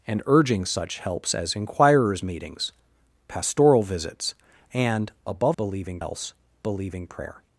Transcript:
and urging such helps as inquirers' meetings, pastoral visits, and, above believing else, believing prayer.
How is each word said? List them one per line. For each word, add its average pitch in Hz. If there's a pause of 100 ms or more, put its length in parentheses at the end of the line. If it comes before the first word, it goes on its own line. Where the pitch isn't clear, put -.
and 107
urging 127
such -
helps -
as 85
inquirers' 110
meetings, 80 (560)
pastoral 131
visits, 87 (400)
and, 113 (160)
above 123
believing 95
else, - (280)
believing 95
prayer. - (160)